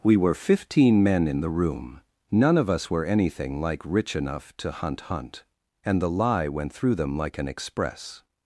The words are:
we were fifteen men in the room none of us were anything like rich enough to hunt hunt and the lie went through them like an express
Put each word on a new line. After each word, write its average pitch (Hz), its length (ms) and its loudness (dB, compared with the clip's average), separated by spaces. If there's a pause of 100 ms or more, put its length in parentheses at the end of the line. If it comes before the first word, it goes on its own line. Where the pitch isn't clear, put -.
we 110 140 6
were 90 160 4
fifteen 123 680 4
men 92 240 2
in 71 140 -2
the 82 80 -4
room 69 520 -4 (300)
none 139 260 4
of 107 140 0
us 82 180 -2
were 82 160 0
anything 78 560 -2
like 80 240 -4
rich 95 300 -2
enough 71 420 -6
to 82 140 -6
hunt 73 300 -8
hunt 67 420 -10 (420)
and 98 160 0
the 87 80 -2
lie 95 380 0
went 73 260 -6
through 123 220 0
them 73 240 -4
like 76 180 -6
an 71 100 -6
express - 760 -10 (220)